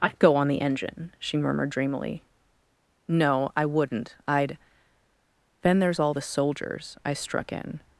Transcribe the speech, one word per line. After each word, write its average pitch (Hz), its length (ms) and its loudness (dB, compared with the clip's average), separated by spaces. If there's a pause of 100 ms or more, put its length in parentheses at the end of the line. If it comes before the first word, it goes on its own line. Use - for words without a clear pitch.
"I'd - 180 -2
go 160 160 8
on 143 120 2
the 139 140 0
engine," 143 580 -4
she - 180 -4
murmured 143 340 0
dreamily. 135 540 -4 (840)
"No, 143 500 2
I 151 80 0
wouldn't, 147 500 -2 (120)
I'd" 143 300 0 (1040)
"Then 180 180 4
there's 180 200 2
all 151 140 2
the 147 120 -4
soldiers," - 800 -4
I 143 100 -2
struck - 380 -6
in. - 280 -10 (200)